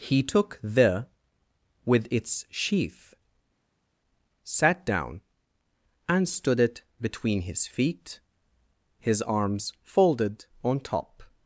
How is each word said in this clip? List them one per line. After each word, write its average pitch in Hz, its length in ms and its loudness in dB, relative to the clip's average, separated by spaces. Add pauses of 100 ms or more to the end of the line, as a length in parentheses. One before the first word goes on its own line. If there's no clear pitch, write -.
He 135 220 0
took - 400 0
the 110 460 2 (760)
with 117 260 2
its - 400 -4
sheath, - 600 -4 (1300)
sat - 420 0
down, 85 360 -2 (880)
and 180 180 2
stood 123 320 0
it 120 220 2 (180)
between 107 440 -2
his 87 240 -6
feet, - 520 -4 (800)
his 110 220 0
arms 101 500 -2 (100)
folded 117 680 0 (140)
on 135 200 0
top. - 420 -8 (220)